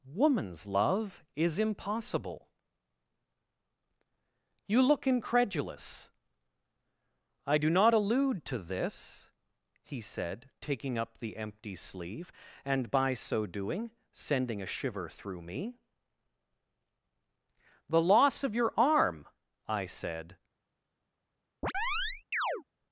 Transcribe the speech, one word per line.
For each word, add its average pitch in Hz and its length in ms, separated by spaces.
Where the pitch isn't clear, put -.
"Woman's 143 600
love 127 580
is 160 240
impossible. 208 880
You 220 160
look 277 240
incredulous. 220 1040
I 147 120
do 151 120
not 202 240
allude 226 520
to 123 140
this," 95 720
he 135 160
said, 98 520
taking 135 360
up 117 200
the 110 180
empty 107 400
sleeve, 95 560
and 135 260
by 135 240
so 113 320
doing 104 460
sending 123 480
a 95 60
shiver 95 420
through 90 320
me. 123 360
"The 165 120
loss 220 440
of 214 100
your 233 220
arm," 175 500
I 104 180
said 82 540